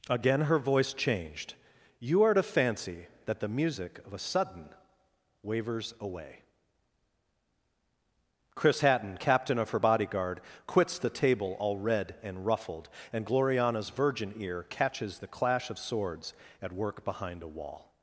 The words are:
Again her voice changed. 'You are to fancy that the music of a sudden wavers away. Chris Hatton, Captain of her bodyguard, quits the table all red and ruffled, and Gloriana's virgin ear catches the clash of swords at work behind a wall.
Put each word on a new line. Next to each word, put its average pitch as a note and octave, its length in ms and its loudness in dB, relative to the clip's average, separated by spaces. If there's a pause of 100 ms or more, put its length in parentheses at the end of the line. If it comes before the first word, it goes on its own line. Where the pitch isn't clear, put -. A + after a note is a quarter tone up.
Again B2+ 320 4
her D#3 180 4
voice C3+ 340 2
changed. E2 600 -4 (440)
'You D#3+ 240 4
are A3 100 6
to G3+ 100 6
fancy G#2 640 0 (180)
that G#2+ 140 -4
the G#2+ 80 -4
music A2+ 580 -4
of G2 80 -12
a G2+ 60 -10
sudden F2+ 500 -2 (720)
wavers A2+ 560 -4
away. F2+ 420 -10 (2000)
Chris - 280 4
Hatton, A2 400 4
Captain B2+ 400 2
of A2 120 0
her A2 100 0
bodyguard, G2+ 640 2 (240)
quits - 320 2
the A#2+ 120 0
table G2+ 500 2
all G2+ 180 0
red G2 440 0
and F#2+ 240 -8
ruffled, F#2 440 -2 (220)
and A2 140 -4
Gloriana's A#2+ 640 2
virgin C3 460 -2
ear F2+ 280 -6
catches A#2+ 560 -4
the G2 80 -10
clash B2 420 -2
of G#2 80 -8
swords G2 560 -6 (280)
at F#2 100 -8
work G2+ 320 -6
behind F2+ 380 -6
a E2 60 -12
wall. D#2 420 -12 (120)